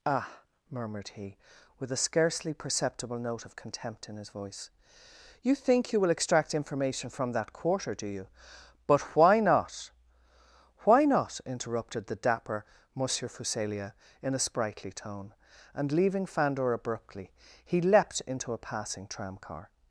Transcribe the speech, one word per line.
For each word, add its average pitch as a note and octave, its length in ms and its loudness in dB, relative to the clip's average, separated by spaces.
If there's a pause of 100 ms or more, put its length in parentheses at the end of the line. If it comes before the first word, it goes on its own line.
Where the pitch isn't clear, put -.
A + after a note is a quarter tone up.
"Ah!" C#3 360 -2 (300)
murmured A2 380 -8
he, G2 280 -12 (400)
with B2+ 140 -8
a C3 120 -2
scarcely D#3+ 520 0
perceptible B2 640 -4
note A#2 260 -6
of G2 100 -20
contempt - 540 -10
in G#2+ 80 -10
his G#2 120 -12
voice: G2+ 420 -10 (720)
"You B3+ 100 4
think B3 400 2
you G#3+ 60 4
will F#3+ 100 4
extract D#3+ 460 2
information C3+ 560 -2
from B2 220 -2
that A2 200 -2
quarter, F3 400 -2
do G#2 140 -8
you?" G2 200 -8 (600)
"But - 280 4
why F3+ 240 8
not? D#3 520 2 (920)
Why B3+ 200 8
not?" B3 400 2
interrupted A#2 640 -6
the A2+ 80 -4
dapper A2+ 500 0 (300)
Monsieur C3 320 -2
Fuselier, G#2 680 -4 (300)
in C3+ 100 -2
a C3 60 -2
sprightly G#2 520 -2
tone; G2+ 440 -12 (360)
and, C#3 200 -2
leaving F#3+ 340 2
Fandor C3+ 480 0
abruptly, A2 580 -6 (320)
he - 160 0
leapt F#3 420 4
into B2+ 320 -6
a A2+ 100 -8
passing G#2 440 -6
tramcar. F#2+ 640 -10 (200)